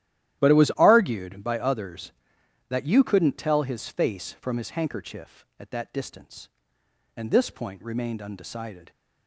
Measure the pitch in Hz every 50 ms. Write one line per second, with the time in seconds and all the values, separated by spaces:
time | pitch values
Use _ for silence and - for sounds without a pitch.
0 | _ _ _ _ _ _ _ _ 139 139 151 151 151 - - - 165 196 226 233
1 | 202 131 113 98 92 92 95 98 101 120 120 113 110 135 135 113 101 92 85 85
2 | - - _ _ _ _ _ _ _ _ _ _ _ _ 127 131 120 143 190 269
3 | 262 - - 196 175 143 - - - 156 151 147 143 123 123 113 - - - -
4 | 170 123 101 92 - - - _ - 127 120 120 110 - - 165 160 151 - 104
5 | - - - 92 76 _ _ _ _ _ _ _ - _ - 117 117 _ - 135
6 | 131 - - - 67 _ - - - _ _ _ _ _ _ _ _ _ _ _
7 | _ _ _ - 113 110 151 240 165 - - - 123 101 95 90 101 117 113 123
8 | 120 117 117 104 104 104 101 92 - - - 117 113 113 98 90 87 - _ _
9 | _ _ _ _ _